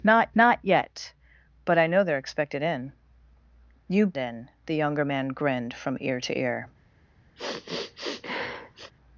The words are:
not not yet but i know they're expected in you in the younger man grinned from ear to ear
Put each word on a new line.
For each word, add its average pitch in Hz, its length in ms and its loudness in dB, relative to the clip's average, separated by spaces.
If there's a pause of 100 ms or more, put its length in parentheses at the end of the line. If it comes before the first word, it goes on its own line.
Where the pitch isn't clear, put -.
not 226 320 4
not 226 280 4
yet - 500 0 (520)
but 175 120 4
i 165 120 6
know 185 160 4
they're 160 120 0
expected 135 460 -4
in 135 300 -2 (960)
you 196 260 4
in 120 360 -6 (160)
the 160 80 -2
younger 147 300 2
man 135 240 -2
grinned 127 440 -2
from - 260 -6
ear 127 220 -2
to - 160 -4
ear 117 320 -4 (2500)